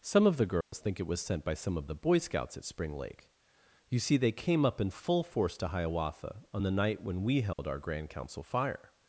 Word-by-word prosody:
"Some 205 0 +6
of 195 -6 +7
the 115 -4 +4
girls 85 -2 -2
think 100 -3 -3
it 95 - -3
was 85 +1 -1
sent 85 -3 -3
by 80 - 0
some 90 +2 -3
of 75 - -5
the 80 +2 -7
Boy 175 - +5
Scouts 165 - -3
at - - -11
Spring 75 -3 -5
Lake. 70 -3 -10 0.6
You 125 - +1
see 130 +6 +5
they 125 -4 +4
came 150 - +3
up 120 -4 +2
in 100 - +1
full 175 - +1
force 175 +1 -1
to - - -2
Hiawatha 85 -4 -3
on 100 -1 -1
the 95 -1 +1
night 100 +2 +1
when 95 -1 -3
we 130 +5 +3
held 100 -4 -4
our 70 +1 -3
Grand 75 0 -5
Council - - -9
Fire. - - -2
95 Hz, 245 wpm, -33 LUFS, 85-130 Hz, 0.6 s, of